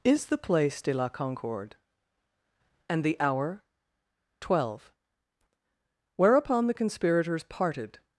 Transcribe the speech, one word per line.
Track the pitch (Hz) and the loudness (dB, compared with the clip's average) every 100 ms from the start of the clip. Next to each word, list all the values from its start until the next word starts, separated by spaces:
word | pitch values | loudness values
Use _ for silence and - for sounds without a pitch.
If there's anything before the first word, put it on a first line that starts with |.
"Is | 247 285 | 4 2
the | - 294 | 0 -4
Place | - 165 147 - | 0 2 2 0
de | - | -4
La | 131 127 | -2 -4
Concorde." | - 135 127 117 110 104 - _ _ _ _ _ _ _ _ _ _ - | -4 -6 -4 -6 -8 -10 -18 _ _ _ _ _ _ _ _ _ _ -4
"And | 165 | 0
the | 156 151 | 0 0
hour?" | 143 131 147 196 _ _ _ _ _ _ _ _ | 0 0 -4 -6 _ _ _ _ _ _ _ _
"Twelve." | - 175 117 107 - _ _ _ _ _ _ _ _ _ _ _ _ - | -2 0 0 -8 -18 _ _ _ _ _ _ _ _ _ _ _ _ 2
Whereupon | 190 262 294 240 240 | 4 4 2 0 0
the | |
conspirators | 233 220 - 175 170 165 165 | 0 -2 0 2 2 0 -4
parted. | - - 180 139 107 - _ | -8 -4 -4 -4 -12 -14 _